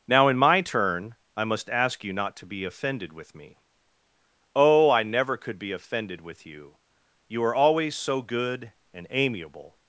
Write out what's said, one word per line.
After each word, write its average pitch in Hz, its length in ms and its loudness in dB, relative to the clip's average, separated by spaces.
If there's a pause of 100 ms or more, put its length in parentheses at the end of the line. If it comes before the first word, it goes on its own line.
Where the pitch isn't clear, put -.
Now, 135 200 6
in 131 100 2
my 156 240 4
turn, 101 560 -2 (200)
I 107 80 -2
must 110 260 -4
ask 123 340 -2
you 98 100 -8
not 98 240 -6
to - 80 -20
be 95 180 -10
offended 95 480 -8
with 78 240 -20
me." 73 220 -20 (1000)
"Oh, 151 340 6
I 117 140 4
never 123 320 -2
could 110 220 -10
be 98 160 -8
offended 92 480 -8
with 82 240 -16
you; 76 320 -20 (500)
you 117 160 -4
are 117 100 0
always 156 420 2
so 135 260 -4
good 120 500 -6 (220)
and 87 160 -14
amiable. 82 680 -6 (120)